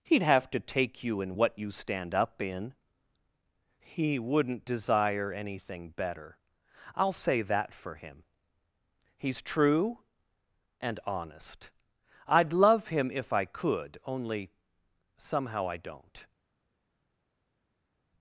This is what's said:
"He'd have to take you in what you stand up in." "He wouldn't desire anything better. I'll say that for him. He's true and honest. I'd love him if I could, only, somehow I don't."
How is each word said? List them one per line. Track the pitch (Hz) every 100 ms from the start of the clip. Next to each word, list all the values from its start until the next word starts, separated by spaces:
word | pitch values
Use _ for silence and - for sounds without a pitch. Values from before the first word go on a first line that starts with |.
"He'd | - 262
have | 156 135 -
to | 127
take | - 135 127 -
you | 120 104
in | 95
what | 92 113 -
you | 104
stand | - - 95 87
up | 92 113 -
in." | 98 92 113 - _ _ _ _ _ _ _ _ _ _
"He | - - 156 139
wouldn't | 113 151 127 120
desire | - 120 107 107 104 101 101
anything | 95 104 98 - 90 85
better. | 80 92 82 78 - _ _ _ - -
I'll | - 196
say | 170 - 127
that | 101 101 -
for | - 90
him. | 78 80 71 _ _ _ _ _ _ _ _ _ _
He's | 139 127
true | - - 147 156 214 233 _ _ _ _ _ _ _ _
and | 123 104
honest. | - 95 82 76 - - - _ _ _ _ - -
I'd | 156 165
love | 175 202 226 -
him | 160 127
if | 131 -
I | 107
could, | 98 - 175 95 73 -
only, | - 131 117 110 95 _ _ _ _ _ _ _
somehow | - 147 127 110 92
I |
don't." | 87 85 73 _ - - _ _ _ _ _ _ _ _ _ _ _ _ _ _ _ _ _ _ _